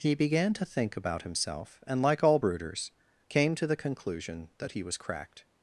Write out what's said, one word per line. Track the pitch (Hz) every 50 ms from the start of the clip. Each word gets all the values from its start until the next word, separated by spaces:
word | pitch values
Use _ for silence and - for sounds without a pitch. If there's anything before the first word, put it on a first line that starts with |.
He | - 151 147
began | 143 151 147 156 160 175 208 214
to | - 185
think | - - 135 117 107 -
about | 95 92 90 82 82
himself, | - 90 85 - - - 78 73 - - - _ -
and | - 131 127
like | 127 143 156 - -
all | 156 151
brooders | 143 120 98 87 82 85 78 - - - - _ _ _ _ _ _ _
came | _ - 147 143 156 165
to | - 165
the | 151 156
conclusion | - - 143 131 - - 101 87 82 - - 82 82 80 78 _ _
that | 139 139
he | - 107
was | 90 90 87
cracked. | - - - 90 73 - _ _ - _ _ _ _